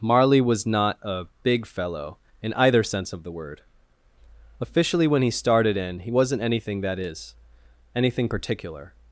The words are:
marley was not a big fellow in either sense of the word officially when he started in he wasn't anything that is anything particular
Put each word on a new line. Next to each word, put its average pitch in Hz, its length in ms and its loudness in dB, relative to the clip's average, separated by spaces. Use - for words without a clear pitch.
marley 127 400 4
was 117 240 0
not 104 380 0
a 92 220 -8
big 120 240 0
fellow 82 500 -8
in 107 120 -6
either 120 300 4
sense 98 300 -6
of 85 100 -14
the 87 80 -12
word 80 340 -12
officially 165 460 2
when 143 160 4
he 120 80 4
started 113 440 2
in 90 240 -6
he 98 120 -10
wasn't 127 300 2
anything 110 400 -2
that 95 180 -4
is - 360 -10
anything 123 340 0
particular 85 680 -8